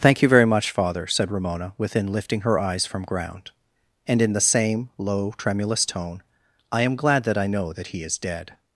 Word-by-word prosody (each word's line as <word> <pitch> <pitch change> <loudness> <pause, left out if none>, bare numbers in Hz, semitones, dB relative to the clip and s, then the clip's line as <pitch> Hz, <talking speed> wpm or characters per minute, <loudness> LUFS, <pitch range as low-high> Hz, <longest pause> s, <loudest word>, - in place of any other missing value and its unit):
"Thank 140 0 +6
you - - +9
very 125 -3 +8
much, 110 -1 +2
Father," 90 -3 -2
said - - 0
Ramona, 90 -2 -5
within 105 -2 -2
lifting 105 +1 -3
her 115 0 +2
eyes 95 -2 -1
from 95 - -8
ground; 90 0 -8 0.6
and 120 - +2
in 115 -2 +3
the 105 - -1
same 110 +2 +3
low, 100 +1 -3
tremulous 105 +2 0
tone, 90 -1 -7 0.5
"I 115 - +1
am 125 +2 +2
glad 140 -1 +2
that 110 -2 0
I 100 - 0
know 100 -4 -3
that 90 +2 -11
he 95 - -9
is 80 +3 -3
dead." 85 -3 -8
100 Hz, 205 wpm, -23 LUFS, 90-115 Hz, 0.6 s, you